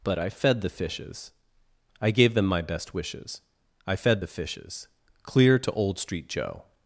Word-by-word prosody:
But 95 Hz, -2 st, -1 dB
I 85 Hz, -, -2 dB
fed 130 Hz, -5 st, +2 dB
the 90 Hz, -, -3 dB
fishes, -, -, -8 dB, 0.7 s
I 105 Hz, -, +3 dB
gave 120 Hz, +1 st, +6 dB
them 105 Hz, -4 st, +3 dB
my 90 Hz, -3 st, +1 dB
best 80 Hz, -, -7 dB
wishes -, -, -8 dB, 0.4 s
I 95 Hz, -, -1 dB
fed 110 Hz, +1 st, +2 dB
the 90 Hz, -, -7 dB
fishes -, -, -9 dB, 0.3 s
clear 130 Hz, 0 st, +6 dB
to 130 Hz, -, -3 dB
Old 100 Hz, -3 st, -2 dB
Street 90 Hz, -5 st, -6 dB
Joe. -, -, -6 dB
105 Hz, 175 wpm, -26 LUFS, 95-120 Hz, 0.7 s, gave